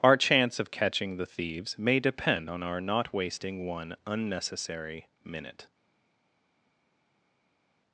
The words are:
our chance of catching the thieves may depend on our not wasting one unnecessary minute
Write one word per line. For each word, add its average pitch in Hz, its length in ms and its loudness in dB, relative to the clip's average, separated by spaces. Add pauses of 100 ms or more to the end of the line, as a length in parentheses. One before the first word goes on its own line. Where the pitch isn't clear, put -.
our 131 140 10
chance 127 420 4
of 107 120 -2
catching 95 460 0
the 90 100 -2
thieves 85 520 -6
may 123 220 4
depend 117 500 0
on 87 140 -6
our 87 180 -2
not 104 320 0
wasting 92 540 -4
one 85 300 -6 (100)
unnecessary 90 1000 -4 (180)
minute 78 440 -12 (2250)